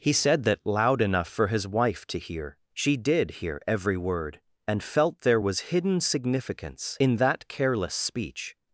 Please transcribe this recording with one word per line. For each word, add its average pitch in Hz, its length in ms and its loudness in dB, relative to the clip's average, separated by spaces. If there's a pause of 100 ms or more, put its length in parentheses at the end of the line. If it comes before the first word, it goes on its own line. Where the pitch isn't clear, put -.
He 147 120 2
said 147 320 2
that 107 200 2
loud 110 340 2
enough 95 280 2
for - 180 0
his 101 220 -2
wife 107 400 -2
to - 100 -6
hear. 80 400 -8 (160)
She 143 240 0
did 127 420 0
hear 78 280 -6
every 98 300 0
word, 87 420 -4 (280)
and 104 140 -2
felt - 380 0
there 117 200 4
was 98 340 -2
hidden 180 280 0
significance 123 1000 -4
in 127 160 4
that 127 320 0
careless 123 460 -2
speech. - 600 -8 (180)